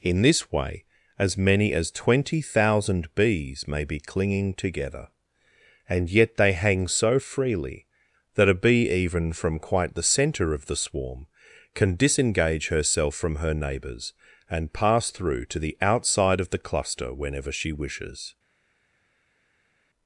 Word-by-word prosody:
In 90 +3 +1
this 155 +4 +4
way - - -5 0.3
as 95 -1 0
many 100 +2 +3
as 85 +1 -1
twenty 140 +6 +1
thousand 105 - +1
bees 85 - 0
may 75 +1 -4
be 75 0 -7
clinging 100 +4 -2
together, 80 -9 -7 0.8
and 90 -1 -1
yet 115 +3 +4
they 100 -2 +5
hang 95 -1 +1
so 110 +9 +3
freely 125 - -4 0.5
that 100 -1 +5
a 100 - +5
bee, 120 +5 +4
even 90 -2 -1
from 80 -1 -3
quite 90 +1 -2
the 85 - -6
centre 135 - +3
of 75 -1 -5
the - - -5
swarm, 65 +1 -6 0.5
can 95 -4 +2
disengage 110 - +2
herself 75 -2 +2
from 85 -3 -4
her 80 +1 -2
neighbours 70 -4 -7 0.4
and 80 -1 -5
pass 110 +2 +2
through - - -4
to - - -7
the 75 0 -6
outside 100 -2 +3
of 90 -2 -3
the - - -3
cluster - - -5
whenever 70 0 -7
she 80 - -4
wishes. 75 -2 -9
90 Hz, 145 wpm, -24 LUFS, 80-105 Hz, 0.8 s, they